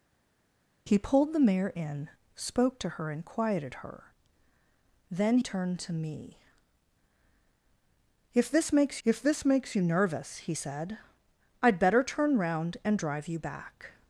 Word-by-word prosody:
He 210 - +5
pulled 285 - +2
the 320 - +1
mare 200 -6 +4
in, 150 -4 -8 0.2
spoke 255 +1 0
to 185 - -4
her 155 -2 -7
and 155 +3 -9
quieted 200 - -3
her. - - -16 1.0
Then 215 +7 +3
turned 180 -6 -3
to 180 - -7
me." 160 -2 -8 1.9
If 240 0 +3
this 315 +2 +2
makes 285 -2 +3
if 225 -1 +2
this 295 +2 +1
makes 270 -3 +2
you 205 - +1
nervous," 175 -2 0
he 170 - -6
said," 155 +7 -6 0.6
I'd 240 -7 +6
better 195 +8 +5
turn 295 -2 +1
round 165 0 -2
and 210 0 +2
drive 150 -3 -5
you 165 -1 -4
back. 160 - -12
195 Hz, 140 wpm, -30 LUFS, 165-245 Hz, 1.9 s, I'd